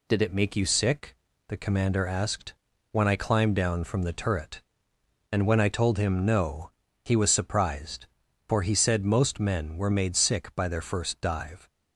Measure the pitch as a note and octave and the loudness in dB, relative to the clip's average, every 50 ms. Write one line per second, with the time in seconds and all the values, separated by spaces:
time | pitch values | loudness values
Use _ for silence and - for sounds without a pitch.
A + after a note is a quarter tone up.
0 | _ _ A2 G2 G#2+ F#2+ F#2 G2+ G#2+ G#2 - G#2 G2 - - - - A2+ D3 - | _ _ 2 2 2 0 2 0 0 0 0 -2 0 0 0 0 2 0 -2 -2
1 | - - _ _ _ _ _ _ _ - G#2+ - - - G2+ F#2+ F#2+ G2 F#2 F#2+ | -6 -20 _ _ _ _ _ _ _ -12 -10 -6 -2 0 0 2 2 2 0 0
2 | F#2 F2+ F#2 F#2 G2+ A#2+ - - - - - _ _ _ _ _ _ _ - A2 | -2 -2 -2 -4 -2 -4 -6 -8 -10 -20 -20 _ _ _ _ _ _ _ 0 0
3 | G#2+ G2+ G2+ G2 - - A#2 A2 A2 G#2+ G2+ F#2+ F2+ F2+ F2 F2 E2+ - - G2 | 2 2 2 0 0 0 2 2 4 2 2 0 0 0 -2 -2 -4 -4 -4 -2
4 | F2+ E2+ E2 - - A#2 G#2 D#2 - - - - _ _ _ _ _ _ _ _ | -2 -4 -4 -4 -2 -2 -2 -2 -4 -10 -16 -18 _ _ _ _ _ _ _ _
5 | _ _ _ _ _ _ - G2+ G2+ G2+ A2 A2 G#2 G#2 - - A#2 A#2+ A2+ G2 | _ _ _ _ _ _ -2 0 2 4 4 4 4 2 2 2 2 2 2 2
6 | G#2 G2 F#2 F#2 F#2 G#2+ A2+ G#2 F2 D2+ D2 D#2 E2 - _ _ _ _ _ _ | 0 0 0 0 2 2 2 2 0 -2 -4 -10 -14 -16 _ _ _ _ _ _
7 | _ - A#2+ A2 G#2 G2 - - F#2+ - - G#2+ F#2+ E2+ D#2 C#2+ D2+ - - - | _ 2 2 4 4 4 2 0 -2 -2 0 0 0 0 -2 -6 -10 -12 -14 -14
8 | - _ _ _ _ _ _ _ _ - A#2 G#2 F2+ G2 G#2+ - - - A2+ G#2+ | -16 _ _ _ _ _ _ _ _ 0 0 0 2 2 2 2 2 2 2 2
9 | G2 G2+ G#2+ A#2+ C#3 - - - G#2+ G2+ F#2+ E2 D#2 D#2 E2 E2+ G2 G2+ G2+ G2+ | 2 2 4 4 4 2 0 -2 0 0 0 -2 -2 -6 -6 -4 0 0 2 2
10 | F#2+ F#2 F2 - - - A#2+ G2+ - - _ - F#2 F2 E2+ E2 - - - F2+ | 0 0 2 0 2 2 0 -2 -4 -6 _ -4 -2 -2 -2 -4 -4 -4 -6 -4
11 | E2 - - _ - F2+ E2 D2+ D#2 D#2 E2+ - - _ _ _ _ _ _ | -4 -6 -8 _ -4 -4 -4 -4 -8 -10 -14 -18 -20 _ _ _ _ _ _